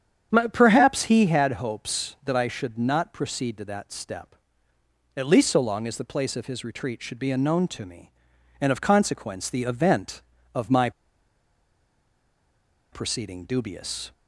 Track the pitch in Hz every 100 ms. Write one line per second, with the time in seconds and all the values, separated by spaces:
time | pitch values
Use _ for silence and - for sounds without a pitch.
0 | _ _ _ 226 233 - 240 226 359 -
1 | - 226 196 156 139 123 120 107 - -
2 | - - - 127 120 - 131 110 120 151
3 | 170 - 147 - 123 104 101 101 - -
4 | - 90 - _ _ _ _ _ _ _
5 | _ - 131 208 277 156 120 101 117 -
6 | 127 147 135 127 113 123 120 - 139 117
7 | - 117 135 127 143 170 180 - 95 87
8 | - _ _ _ _ _ 139 127 - 202
9 | 202 123 107 95 - 127 123 120 170 123
10 | - - _ _ _ 131 113 131 120 -
11 | _ _ _ _ _ _ _ _ _ _
12 | _ _ _ _ _ _ _ _ _ -
13 | 107 - 101 90 90 127 113 82 - -
14 | - _